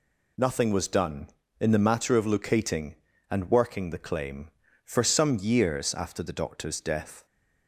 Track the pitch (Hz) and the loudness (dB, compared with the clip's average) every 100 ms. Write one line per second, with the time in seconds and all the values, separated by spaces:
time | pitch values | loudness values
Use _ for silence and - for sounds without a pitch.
0 | _ _ _ - 127 - 117 98 - 101 | _ _ _ -2 -2 2 2 2 2 0
1 | 87 71 73 _ _ _ 110 107 104 117 | 0 -4 -14 _ _ _ 4 6 6 2
2 | - 120 107 104 - 113 - 80 73 - | 2 2 2 -2 2 0 0 -6 -6 -14
3 | _ _ _ 98 90 120 117 - 90 80 | _ _ _ -6 2 2 2 -4 -6 -8
4 | - 82 69 69 73 _ _ _ - - | -6 -6 -6 -10 -16 _ _ _ -4 0
5 | 113 - 151 117 101 120 90 71 71 - | 2 2 2 0 0 2 2 0 -6 -6
6 | 87 - 87 78 80 - 82 - - 78 | -8 -8 -8 -6 -8 -6 -8 -6 -4 -4
7 | - - _ _ _ _ | -6 -20 _ _ _ _